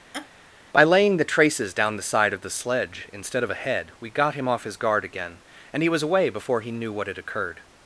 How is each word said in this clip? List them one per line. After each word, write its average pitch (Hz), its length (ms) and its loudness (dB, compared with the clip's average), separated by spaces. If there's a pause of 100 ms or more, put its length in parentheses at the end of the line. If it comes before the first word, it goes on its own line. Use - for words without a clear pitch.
(720)
By 147 120 8
laying 190 340 6
the 151 60 2
traces 147 500 2
down 107 220 2
the 92 60 -8
side 107 300 2
of 90 80 -8
the 98 80 -10
sledge 110 640 -4
instead 104 300 -4
of 104 80 -4
ahead 98 500 -4
we 117 100 -12
got 147 260 0
him 131 120 -4
off 120 160 -2
his 107 140 -10
guard 107 260 0
again, 90 380 -10 (320)
and 156 100 0
he 170 60 2
was 160 120 0
away 165 280 2
before 110 320 -2
he 117 100 -10
knew 117 220 -6
what 101 140 -4
had 92 100 -8
occurred.... 90 440 -8 (240)